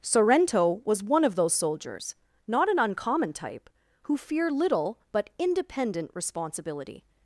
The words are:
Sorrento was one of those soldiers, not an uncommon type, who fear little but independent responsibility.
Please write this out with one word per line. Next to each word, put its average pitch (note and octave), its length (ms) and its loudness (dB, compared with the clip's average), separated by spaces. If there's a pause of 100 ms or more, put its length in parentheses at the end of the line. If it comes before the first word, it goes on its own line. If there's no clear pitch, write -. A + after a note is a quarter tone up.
Sorrento A3 800 4
was G#3 200 0
one C#4+ 200 2
of A3+ 120 2
those E3+ 180 2
soldiers, D3+ 600 -4 (320)
not C#4+ 220 2
an F#4 100 2
uncommon A3+ 540 0
type, - 360 -12 (340)
who D4 140 -2
fear D#4+ 320 -2
little C4+ 480 0 (140)
but G#3 260 -4
independent C4 760 -2
responsibility. D#3+ 920 -8 (220)